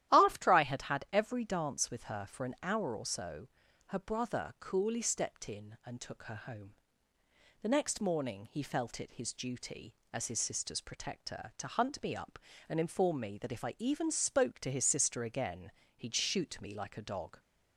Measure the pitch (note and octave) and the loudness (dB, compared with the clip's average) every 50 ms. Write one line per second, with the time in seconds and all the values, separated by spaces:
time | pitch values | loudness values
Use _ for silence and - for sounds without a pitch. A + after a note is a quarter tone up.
0 | _ _ - D4+ D4 D4 - - - A#3 F#3 E3 D3 B2+ C#3+ - - - D3 C#3 | _ _ 10 10 10 10 4 4 6 8 8 8 8 6 0 -4 0 0 -2 -2
1 | - _ - G3+ G#3+ - B3+ B3 A#3 - G3 F3 D#3+ C#3+ A2+ - - - - - | 0 _ 4 4 4 4 -4 -4 -2 0 0 0 0 -2 0 0 -2 -2 -2 -10
2 | - - A2+ G2+ G2 - - - C3 B2+ B2 - - F3 G#3 A3+ G3 C3+ A2 G2+ | -6 -6 -6 -6 -6 -8 -6 -6 -4 -4 -4 -6 -4 -2 -2 0 -2 -2 -4 -4
3 | A#2 - - - F#2+ F2 D2+ D2+ G#2 - _ _ _ _ _ _ _ - - F#3 | -4 -6 -6 -4 -4 -6 -8 -8 -10 -14 _ _ _ _ _ _ _ -6 -6 -6
4 | - - A3 A3 A#3+ - - A#2+ E2 - - _ - - - F#3+ G3 A3 A3+ A#3+ | -4 -2 -2 -2 -2 -2 -2 -4 -4 -4 -10 _ -8 0 2 2 2 2 0 0
5 | A3 - - - E3+ - _ - - - G#2+ G#2 G#2 G#2+ A2 - _ B2 B2 A#2+ | 0 0 0 0 -2 -4 _ -10 -10 -8 -8 -10 -10 -14 -16 -14 _ -12 -10 -10
6 | - - A#2+ _ - - A2+ G#2+ - - A#2+ G#2 G2+ G2 - _ _ _ _ _ | -8 -10 -10 _ -8 -10 -10 -8 -8 -10 -10 -10 -12 -14 -18 _ _ _ _ _
7 | _ _ _ _ _ _ _ _ - - _ _ - G#3 C4+ D4 - - - - | _ _ _ _ _ _ _ _ -20 -20 _ _ 0 2 2 2 2 0 -4 0
8 | G#3+ F#3 E3+ D#3 C3+ B2 G2+ G2 G#2 - - D3+ C#3 - - C#3+ A#2+ A2+ - - | 0 2 2 2 0 -2 -4 -6 -12 -6 -6 -6 -4 0 0 0 0 0 -4 -8
9 | - - - - A#2+ - - - - B2+ B2 A#2+ - - - - - A2 _ _ | -10 -10 -8 -8 -6 -6 -6 -6 -6 -6 -6 -6 -8 -10 -10 -12 -12 -16 _ _
10 | _ _ - A#2 - - A#2 - - - A#2 - - - - - - - - - | _ _ -6 -6 -4 -2 -2 -2 -2 -2 -2 -4 -4 -4 -6 -6 -6 -8 -12 -8
11 | - C#3 - _ _ - - F#2+ - G#2+ - - - C3+ - - A#3+ C4+ D4 - | -8 -8 -8 _ _ -10 -10 -8 -10 -12 -10 -10 -10 -2 2 2 2 2 0 -4
12 | - F#3 A#2 F#2+ - - _ - - - - - - - - D#3+ E3 E3 - - | -4 -4 -2 -4 -6 -8 _ -20 -20 -20 -20 -20 -8 -2 0 2 2 2 4 4
13 | F#3+ F3+ E3 C3+ A#2 G2+ G2+ G2+ - A#2 A#2+ - - B2 - _ A3 B3+ D4 - | 4 4 4 0 -2 -4 -4 -6 -6 -6 -4 -4 -4 -6 -4 _ 0 0 0 2
14 | E4 D#4+ D4+ - - - _ C#4 B3 B3 - - - C3+ B2+ C3+ - - - D3 | 0 0 2 0 0 2 _ 4 4 4 2 -6 -6 -4 0 2 2 2 4 4
15 | - - - B2+ A#2 A#2 - C3+ B2+ F#2+ F2 F2+ F2+ A#2 - _ _ _ _ _ | 2 0 0 -4 -4 -2 -2 -2 -2 -2 -4 -8 -12 -16 -18 _ _ _ _ _
16 | - A#2 - - - - - G3 - - - - G#2 G2+ G2+ G#2 G2 - - A#2 | -8 -2 -2 0 0 2 0 0 -2 -2 -6 -10 -10 -8 -6 -6 -8 -8 -8 -10
17 | G#2+ - G#2 F#2 D#2+ D#2 - - _ _ _ _ _ _ _ | -8 -6 -6 -6 -6 -8 -14 -20 _ _ _ _ _ _ _